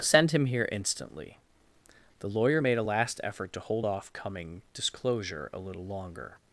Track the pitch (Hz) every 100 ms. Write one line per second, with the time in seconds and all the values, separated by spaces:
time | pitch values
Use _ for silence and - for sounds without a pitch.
0 | - 156 160 156 135 123 113 104 95 -
1 | - 76 - - _ _ _ _ _ -
2 | _ _ 101 107 120 156 131 117 107 107
3 | 113 - - - 95 92 - 110 110 98
4 | - - 101 95 82 87 _ - - -
5 | 127 120 95 76 - - 95 87 92 98
6 | 92 82 57 - _